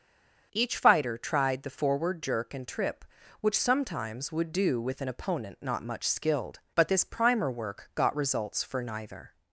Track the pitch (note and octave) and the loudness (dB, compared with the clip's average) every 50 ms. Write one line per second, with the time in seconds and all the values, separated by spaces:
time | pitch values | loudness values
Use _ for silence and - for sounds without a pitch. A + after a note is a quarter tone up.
0 | _ _ _ _ _ _ _ _ _ _ - G3+ A#3+ - - - - A#3 G3 D#3+ | _ _ _ _ _ _ _ _ _ _ -2 -2 -2 -2 -2 6 6 8 8 8
1 | C3+ B2 A2+ A#2 - - - D3 C3+ C3+ C3+ C3+ - C3 - - D3+ C#3 C#3 C#3 | 4 0 -4 -6 -4 0 2 2 4 2 2 0 -4 -10 -4 0 0 2 2 2
2 | D#3+ F3 F#3 D#3+ - C3+ B2+ A2+ A#2 _ - C3 B2+ - - - - D3 - _ | 0 -2 -2 -2 -2 0 0 0 0 _ -6 -8 -8 -6 -4 -2 -2 -2 -2 _
3 | - - - - - - - - - G#3+ G#3 - - B3 C4 C#4+ C4+ - F#3 B2+ | -16 -20 -20 -20 -20 -20 -14 -2 0 0 0 2 2 2 2 2 2 -2 -4 -4
4 | A2+ A2+ A2 B2 C#3 - D#3+ D#3+ E3+ D#3+ D#3+ F#3 G3+ F3 C3 A#2 A#2 B2+ C3 - | -4 -4 -6 -6 -8 -4 -2 -2 -2 0 0 2 2 2 2 2 0 -2 -4 -2
5 | C3+ C3 B2+ - - - F3+ C#3+ A2 G2+ - _ - C3+ A#2+ - D2+ A#2+ A#2 - | -4 -6 -4 -4 -2 -2 -2 -2 -2 -8 -10 _ -4 -4 -4 -2 -4 -6 -6 -4
6 | - - - - - D#3 D3+ C3 G2+ D2+ - - _ _ _ - - - F#3+ F#3 | -4 -4 -4 0 0 0 0 0 -2 -6 -10 -14 _ _ _ 2 4 4 4 0
7 | - _ - - A3+ A#3+ B3 A3+ F3 C3+ A#2+ A#2+ A2 G#2 G2+ - - - _ - | 0 _ -2 2 2 2 4 2 0 -2 -2 -2 -4 -6 -6 -8 -14 -8 _ 0
8 | C#3 B2 - D3 C#3+ C3+ - A#2+ G#2+ G#2 - - - - - C3 B2 A#2+ A2 G#2+ | 0 2 2 0 -2 0 0 -2 -2 -2 -4 -6 -6 -4 -4 -4 -4 -4 -6 -8
9 | A2 G#2 G2+ F2 - - _ _ _ _ | -8 -8 -12 -14 -14 -16 _ _ _ _